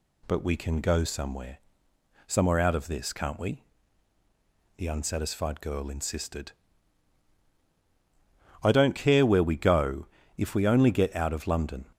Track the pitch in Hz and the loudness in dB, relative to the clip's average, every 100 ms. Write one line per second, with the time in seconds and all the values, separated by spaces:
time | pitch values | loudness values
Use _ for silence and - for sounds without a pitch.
0 | _ _ - 90 87 85 - 80 90 85 | _ _ -4 -2 0 -2 -2 -2 2 2
1 | 80 - 69 65 62 65 _ _ _ _ | 0 -4 -8 -8 -12 -16 _ _ _ _
2 | _ _ _ - 92 85 87 82 71 76 | _ _ _ 0 2 4 2 0 -4 -8
3 | - - 73 - 92 143 _ _ _ _ | -8 -6 -8 -6 -8 -8 _ _ _ _
4 | _ _ _ _ _ _ _ _ 85 78 | _ _ _ _ _ _ _ _ -6 -4
5 | - 82 78 - 80 76 78 71 71 69 | -4 -4 -6 -6 -6 -6 -8 -8 -8 -8
6 | - 78 - - 64 _ _ _ _ _ | -8 -8 -10 -12 -14 _ _ _ _ _
7 | _ _ _ _ _ _ _ _ _ _ | _ _ _ _ _ _ _ _ _ _
8 | _ _ _ _ _ - 110 120 139 - | _ _ _ _ _ -2 2 4 4 2
9 | 143 139 127 95 85 78 98 85 69 69 | 2 4 6 6 4 2 4 4 2 -6
10 | - _ _ - 101 104 101 123 131 98 | -14 _ _ -8 -4 0 2 4 4 4
11 | 95 87 82 76 - 82 78 65 65 | 0 0 -2 -4 -2 -2 -2 -8 -14